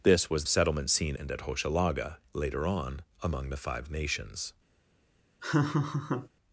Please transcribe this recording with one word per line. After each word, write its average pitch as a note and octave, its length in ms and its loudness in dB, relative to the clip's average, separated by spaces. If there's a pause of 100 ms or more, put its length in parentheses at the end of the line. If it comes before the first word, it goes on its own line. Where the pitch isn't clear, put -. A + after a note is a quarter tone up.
This F#2 280 6
was D2+ 160 0
settlement D#2+ 420 2
seen D2+ 280 0
and C#2 140 -8
at - 80 -6
Hochelaga, D2+ 760 0 (140)
later D2 340 -2
on, D2 360 -2 (200)
among C2+ 280 -2
the C2+ 80 -6
Five B1+ 320 -6
Nations. C#2+ 640 -6 (2000)